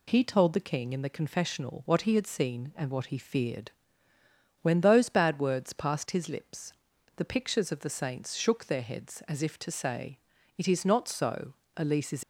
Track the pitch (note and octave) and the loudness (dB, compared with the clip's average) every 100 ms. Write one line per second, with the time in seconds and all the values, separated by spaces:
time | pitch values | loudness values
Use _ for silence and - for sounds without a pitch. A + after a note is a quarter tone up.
0 | - A#3 B3+ G#3 F3 - - C#3 A#2+ C3 | 4 2 4 6 6 4 -2 -4 -4 -4
1 | C3+ - D3+ - E3 - B2+ - - E3+ | -6 -4 -2 0 -2 -4 -8 -8 2 2
2 | G#3+ A3 G3 - C3 A#2+ C3 - C#3+ C3 | 4 2 0 -2 -2 -2 -8 -6 -4 -4
3 | - C3+ - C#3 A#2+ A#2 A2+ _ _ _ | -4 -8 -2 -2 -2 -6 -12 _ _ _
4 | _ _ _ _ _ _ E3+ E3+ F#3+ A#3 | _ _ _ _ _ _ 2 6 8 8
5 | A#3+ G3+ E3 C#3+ C#3 C3 - - D3 D3 | 6 4 2 2 0 0 -6 -4 -2 -2
6 | - F#3 D#3 C#3 _ - - _ _ _ | -2 -4 -4 -8 _ -16 -16 _ _ _
7 | _ - E3+ C4 - - F#3 D3 D3 - | _ -8 -4 -4 0 -2 0 -4 -6 -4
8 | C3+ B2+ - - - A3+ - C3+ A2+ B2 | -6 -6 -8 0 0 0 0 -4 -2 -10
9 | - - - C#3+ D3+ - - - C#3 B2 | -10 -16 -8 -4 -4 -4 -10 -4 -4 -4
10 | B2+ C3 _ _ _ - F3+ F3 F#3+ A#3 | -8 -14 _ _ _ -4 0 2 4 2
11 | - - B2+ - - - _ - D3 D3 | 2 -2 -2 -2 -10 -16 _ -6 0 0
12 | - C#3+ | -2 -8